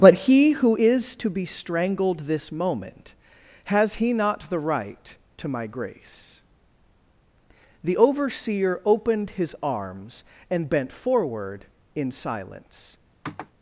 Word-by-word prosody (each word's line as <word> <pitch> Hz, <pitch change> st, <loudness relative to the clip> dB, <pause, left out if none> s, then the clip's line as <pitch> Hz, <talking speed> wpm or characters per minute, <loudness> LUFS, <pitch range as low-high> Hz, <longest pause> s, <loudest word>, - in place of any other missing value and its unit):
"But 185 Hz, -1 st, +10 dB
he 275 Hz, +3 st, +8 dB
who 235 Hz, -6 st, +3 dB
is 235 Hz, +3 st, +3 dB
to 225 Hz, -, -2 dB
be 190 Hz, -1 st, -4 dB
strangled 180 Hz, 0 st, -2 dB
this 155 Hz, +1 st, -4 dB
moment, 175 Hz, +3 st, -6 dB, 0.5 s
has 210 Hz, +1 st, +2 dB
he 235 Hz, +2 st, 0 dB
not 210 Hz, -2 st, -1 dB
the 175 Hz, -4 st, -2 dB
right 145 Hz, -10 st, -5 dB, 0.2 s
to -, -, -7 dB
my 120 Hz, -4 st, -5 dB
grace?" 120 Hz, +3 st, -12 dB, 1.4 s
The 180 Hz, +3 st, -1 dB
overseer 225 Hz, -8 st, +2 dB
opened 215 Hz, -1 st, +2 dB
his 175 Hz, -7 st, -5 dB
arms, 100 Hz, -5 st, -6 dB, 0.3 s
and 170 Hz, -5 st, -2 dB
bent 140 Hz, -4 st, -1 dB
forward 110 Hz, -, -2 dB, 0.3 s
in 135 Hz, -4 st, -4 dB
silence. 115 Hz, -7 st, -10 dB
180 Hz, 120 wpm, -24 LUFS, 140-220 Hz, 1.4 s, But